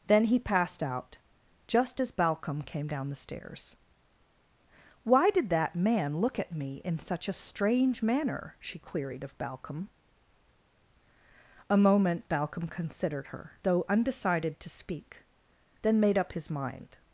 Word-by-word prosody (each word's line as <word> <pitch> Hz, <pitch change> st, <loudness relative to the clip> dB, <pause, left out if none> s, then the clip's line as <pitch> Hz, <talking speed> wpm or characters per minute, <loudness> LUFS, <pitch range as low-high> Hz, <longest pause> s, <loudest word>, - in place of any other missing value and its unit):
Then 210 Hz, +2 st, +7 dB
he 245 Hz, +2 st, +4 dB
passed 180 Hz, -7 st, +1 dB
out, 125 Hz, -4 st, -5 dB, 0.5 s
just 250 Hz, +2 st, +2 dB
as 255 Hz, -2 st, 0 dB
Balcom 160 Hz, -4 st, 0 dB
came 145 Hz, +2 st, -6 dB
down 140 Hz, -2 st, -4 dB
the 140 Hz, -, -6 dB
stairs. -, -, -11 dB, 1.3 s
"Why 260 Hz, -, +7 dB
did 365 Hz, -, +1 dB
that 165 Hz, +1 st, +1 dB
man 180 Hz, -6 st, +2 dB
look 240 Hz, +7 st, 0 dB
at 175 Hz, -, -4 dB
me 135 Hz, -3 st, -6 dB
in 170 Hz, -3 st, -2 dB
such 180 Hz, +3 st, -5 dB
a 195 Hz, -, -1 dB
strange 240 Hz, +7 st, +1 dB
manner?" 250 Hz, +4 st, -1 dB
she 175 Hz, -, -8 dB
queried 135 Hz, -5 st, -7 dB
of 140 Hz, 0 st, -12 dB
Balcom. 150 Hz, +9 st, -8 dB, 1.8 s
A 205 Hz, -, +6 dB
moment 195 Hz, -4 st, +5 dB
Balcom 165 Hz, +2 st, -2 dB
considered 160 Hz, -4 st, -4 dB
her, -, -, -14 dB
though 180 Hz, -2 st, +3 dB
undecided 195 Hz, -9 st, +1 dB
to -, -, -8 dB
speak, -, -, -10 dB, 0.6 s
then 220 Hz, 0 st, +5 dB
made 205 Hz, -1 st, +5 dB
up 185 Hz, -, -1 dB
his 170 Hz, -3 st, -7 dB
mind. 140 Hz, -5 st, -7 dB
180 Hz, 145 wpm, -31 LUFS, 150-220 Hz, 1.8 s, Then